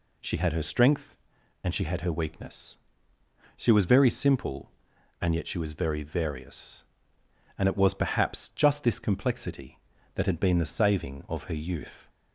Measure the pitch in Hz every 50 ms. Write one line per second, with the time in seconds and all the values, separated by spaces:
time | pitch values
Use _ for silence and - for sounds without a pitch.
0 | _ _ _ _ - - - 78 87 82 76 82 78 - - - 120 135 147 -
1 | - - - _ _ _ _ _ _ _ _ _ - 90 - - 85 76 87 76
2 | 85 90 80 82 80 78 - - - - - - - - - _ _ _ _ _
3 | _ _ _ _ _ _ _ _ _ - _ - - 120 110 104 92 85 123 135
4 | 143 123 - - - 143 139 127 - 76 67 67 - _ _ _ _ _ _ _
5 | _ _ _ _ - 85 82 82 - - - 90 80 78 76 - 87 80 78 76
6 | 73 73 - 87 82 76 71 64 64 64 - - - - - - _ _ _ _
7 | _ _ _ _ _ _ _ _ _ _ _ - 98 95 92 98 95 95 - -
8 | 95 - - 120 98 - - - - - _ - - 143 135 - - 120 - -
9 | - 117 98 - - 127 120 - - 90 82 - 67 65 - _ _ _ _ _
10 | _ _ _ - 92 98 90 - 104 92 90 87 82 - - - 110 104 104 90
11 | - 67 67 69 - - 82 76 - - 82 76 80 90 90 76 - - - -
12 | - - _ _ _ _